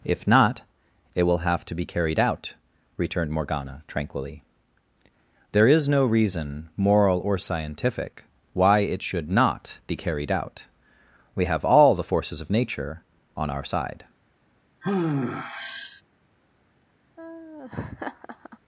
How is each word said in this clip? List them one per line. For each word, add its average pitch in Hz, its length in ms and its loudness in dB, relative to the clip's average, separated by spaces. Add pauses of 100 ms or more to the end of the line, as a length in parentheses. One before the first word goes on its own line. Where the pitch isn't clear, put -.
"If - 220 -2
not, 117 380 4 (500)
it 90 100 2
will 87 160 4
HAVE 85 260 0
to 90 100 -6
be 82 100 -4
carried 80 340 0
out" - 360 -2 (420)
returned 85 320 -2
Morgana, 73 580 -4
tranquilly 71 560 -6 (1080)
"There 107 160 6
is 147 200 4
no 139 200 4
reason, 82 680 0
moral 101 460 4
or 101 160 -2
scientific, 80 840 -4 (300)
why 98 260 4
it 92 240 -2
should 80 260 -4
NOT 104 600 0
be 85 80 -2
carried 73 340 -4
out - 360 -4 (680)
we 90 120 0
have 80 180 -2
all 127 320 6
the 87 100 -6
forces 80 340 -2
of 76 80 -10
Nature 85 540 -2 (340)
on 76 140 -4
our 71 140 -6
side." 69 400 -6 (4000)